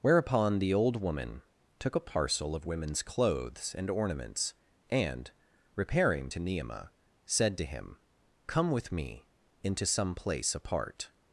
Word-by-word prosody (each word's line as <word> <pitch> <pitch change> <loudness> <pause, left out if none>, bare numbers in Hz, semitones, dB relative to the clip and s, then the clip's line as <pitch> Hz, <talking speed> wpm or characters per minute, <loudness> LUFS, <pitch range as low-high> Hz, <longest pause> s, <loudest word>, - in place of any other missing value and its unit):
Whereupon 115 -11 +5
the 95 0 +2
old 115 +4 +4
woman 75 - -4 0.4
took - - -2
a - - +5
parcel 75 +1 0
of 80 - -7
women's 80 -3 -2
clothes - - 0
and 95 +1 -5
ornaments 100 -9 -1 0.4
and, 60 -1 0 0.4
repairing 65 -2 +2
to - - -6
Ni'amah, 85 -9 -5 0.3
said 105 -5 +4
to 85 - -1
him, - - -11 0.5
"Come 165 +1 +2
with 120 -5 -1
me 80 -8 -6 0.3
into 95 +1 -1
some 95 -1 +3
place 90 - 0
apart." - - -5
90 Hz, 140 wpm, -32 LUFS, 75-105 Hz, 0.5 s, Whereupon